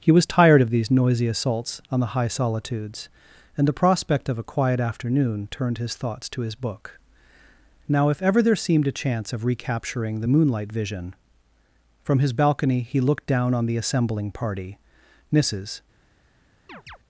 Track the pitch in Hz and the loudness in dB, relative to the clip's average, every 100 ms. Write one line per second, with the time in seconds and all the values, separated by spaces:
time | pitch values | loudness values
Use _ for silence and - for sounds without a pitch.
0 | - 165 - - 170 147 117 117 110 131 | 6 4 4 6 8 8 6 0 2 2
1 | 127 120 117 110 131 117 117 - _ 127 | 4 2 0 -2 -2 -4 -6 -14 _ -2
2 | 120 131 117 - 120 110 - 113 107 110 | -2 -2 -2 -2 -2 -2 -6 -8 -8 -12
3 | - _ _ - _ - 143 143 180 185 | -20 _ _ -20 _ 0 0 4 2 2
4 | - 143 - 113 - - 131 123 117 - | 0 -2 -2 -6 -4 -2 0 0 -2 -4
5 | 120 135 127 104 101 - 123 113 117 - | -2 0 0 -2 -8 -4 -4 -4 -6 -6
6 | 123 107 - - 113 107 123 101 - - | -6 -8 -10 -6 -8 -6 -8 -8 -16 -20
7 | _ _ _ _ - _ _ _ - 143 | _ _ _ _ -20 _ _ _ -2 2
8 | 147 147 190 208 226 208 - 160 139 - | 2 2 2 4 2 2 2 2 2 -2
9 | 135 117 107 113 120 123 - 117 - 123 | -2 -2 -4 -4 -2 -2 -4 -6 -4 -6
10 | 113 110 117 147 151 110 104 110 101 101 | -4 -2 2 2 2 0 -6 -6 -6 -6
11 | 90 - _ _ _ _ _ _ _ _ | -10 -14 _ _ _ _ _ _ _ _
12 | - 135 143 120 147 143 135 127 117 139 | 0 2 2 2 0 2 0 0 -2 0
13 | 127 147 - 127 123 123 117 117 - 131 | 0 0 -2 0 0 0 0 -2 -2 -2
14 | 117 107 104 - 113 95 92 101 _ _ | 0 -2 -6 -6 -6 -6 -10 -16 _ _
15 | _ _ _ 151 143 101 101 - _ _ | _ _ _ 0 2 -6 -10 -14 _ _
16 | _ _ _ _ _ _ _ - - - | _ _ _ _ _ _ _ -20 -20 -20